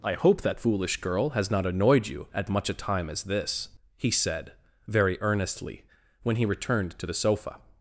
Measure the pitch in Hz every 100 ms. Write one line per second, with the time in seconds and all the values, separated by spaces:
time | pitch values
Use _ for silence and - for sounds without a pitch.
0 | 104 87 175 202 101 - 117 101 92 -
1 | 92 92 143 123 95 101 92 90 107 139
2 | 104 73 - - 101 101 - 95 - 95
3 | 80 80 95 101 87 - - - _ _
4 | 120 - 95 80 65 - _ _ - 107
5 | 98 92 107 104 92 - - - _ _
6 | _ _ 117 113 110 98 - 117 90 -
7 | 85 85 107 107 - - - _